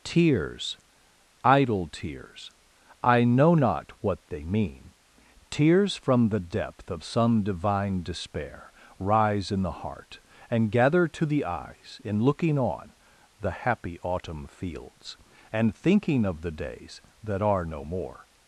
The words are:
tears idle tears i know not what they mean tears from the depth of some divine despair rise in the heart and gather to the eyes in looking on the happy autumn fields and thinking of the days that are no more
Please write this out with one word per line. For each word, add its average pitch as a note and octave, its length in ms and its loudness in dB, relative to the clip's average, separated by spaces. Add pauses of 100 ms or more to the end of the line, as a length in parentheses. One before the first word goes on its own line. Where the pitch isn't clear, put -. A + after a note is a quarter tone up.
tears G2 720 0 (640)
idle B2 440 4
tears - 640 -14 (520)
i A#2+ 200 6
know C3 320 6
not G2+ 360 2 (100)
what F#2+ 260 -4
they D2+ 160 -10
mean E2 480 -2 (580)
tears F3 480 4
from B2 320 4
the G#2 100 0
depth E2+ 500 -6
of F2 140 -8
some A#2 400 2
divine G2 600 -2
despair - 680 -10 (280)
rise G#2 520 0
in F#2+ 120 0
the F2 80 -4
heart - 500 -14 (280)
and A2+ 220 0
gather C#3+ 360 2
to - 180 -4
the D3 180 -2
eyes D#2+ 600 -10
in G#2 200 0
looking D3 340 2
on G#2 360 -4 (480)
the G2 100 -2
happy F2+ 500 -4
autumn E2+ 460 -6
fields - 680 -12 (340)
and A2 240 0
thinking D#3+ 500 2
of E2 160 -4
the E2+ 100 -6
days - 500 -12 (220)
that G2 180 -4
are G2 240 0
no D#2 180 -8
more D2 460 -10 (200)